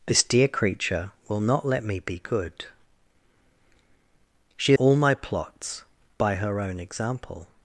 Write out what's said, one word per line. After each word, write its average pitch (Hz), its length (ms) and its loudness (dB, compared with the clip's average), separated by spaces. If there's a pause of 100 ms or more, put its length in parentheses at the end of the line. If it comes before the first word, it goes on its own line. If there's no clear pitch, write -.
This - 160 2
dear 127 240 4
creature 95 640 -2 (160)
will 104 140 -2
not 123 240 0
let 131 180 -2
me 101 160 -4
be 90 200 -8
good. 92 460 -6 (1900)
She - 200 4
all 135 180 6
my 143 180 4
plots - 720 -8 (340)
by 104 180 2
her 101 240 -2
own 95 200 -6
example. 87 680 -8 (160)